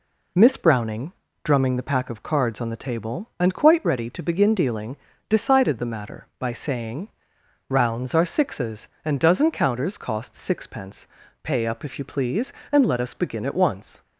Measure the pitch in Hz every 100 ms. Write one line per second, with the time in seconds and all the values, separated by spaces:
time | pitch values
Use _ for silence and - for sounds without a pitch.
0 | _ _ _ 180 240 - 170 127 110 110
1 | 151 _ _ _ - 139 131 127 - 139
2 | - 113 - 151 120 107 117 113 - 117
3 | 110 135 226 _ 180 - 302 320 180 127
4 | 117 - 156 170 202 214 131 110 107 143
5 | _ _ _ 220 - 269 226 123 120 113
6 | 104 - - _ 127 120 - 127 113 127
7 | 208 _ _ _ _ _ _ 135 120 117
8 | 127 160 170 - 277 - 113 107 - _
9 | 156 139 160 185 320 - 147 117 147 -
10 | - 110 - - - 180 - 117 95 -
11 | - - - _ - 135 113 113 147 -
12 | 135 - 123 156 262 - - 294 220 123
13 | 123 - 135 110 117 - 175 98 - -
14 | _